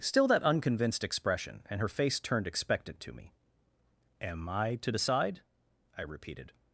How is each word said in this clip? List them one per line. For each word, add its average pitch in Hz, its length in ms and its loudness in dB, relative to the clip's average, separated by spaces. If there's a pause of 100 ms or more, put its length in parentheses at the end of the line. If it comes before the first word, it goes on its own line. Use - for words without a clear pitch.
Still - 280 4
that 226 120 6
unconvinced 123 640 2
expression, - 640 -2
and 101 120 -4
her 104 80 0
face 143 320 0
turned 110 280 0
expectant - 540 -4
to - 120 -12
me. 62 200 -16 (880)
"Am 85 300 -6
I 110 280 0
to 120 140 -4
decide?" 135 520 0 (560)
I 90 60 -6
repeated. 73 500 -12 (200)